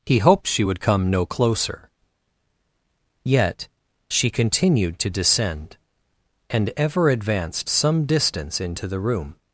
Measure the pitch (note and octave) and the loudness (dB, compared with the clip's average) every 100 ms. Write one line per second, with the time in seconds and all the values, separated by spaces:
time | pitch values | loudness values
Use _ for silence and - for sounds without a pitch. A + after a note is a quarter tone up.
0 | - B2 G2+ G3+ - - G2 F#2+ - G2+ | 2 4 4 4 0 -2 0 0 2 2
1 | F#2 F#2 F2+ - A#2+ A2 - - - _ | 2 0 -2 0 0 0 -4 -8 -16 _
2 | _ _ _ _ _ _ _ _ _ _ | _ _ _ _ _ _ _ _ _ _
3 | _ _ B2+ C3 F#2 - - _ _ _ | _ _ 0 2 2 -2 -16 _ _ _
4 | _ - A#2+ - A2+ - F#3 C3+ F2+ F2 | _ -2 -2 0 0 2 4 4 0 -2
5 | G2+ F#2+ F2+ - G#2 D#2 D#2 - _ _ | -4 -2 0 0 -2 -4 -12 -20 _ _
6 | _ _ _ _ _ A#2 G2+ - D3+ F#3 | _ _ _ _ _ -2 -2 -2 -2 2
7 | D#3+ B2 G#2 G2+ E2 - - - D3+ D#3+ | 2 2 0 -2 -2 -6 -4 0 2 0
8 | C#3+ D3+ - F2 D2 - F2+ E2+ F#2 F#2+ | 0 0 0 -4 -8 -6 -6 -6 -6 -4
9 | G#2+ A2 C#2+ - _ | -2 -2 -4 -14 _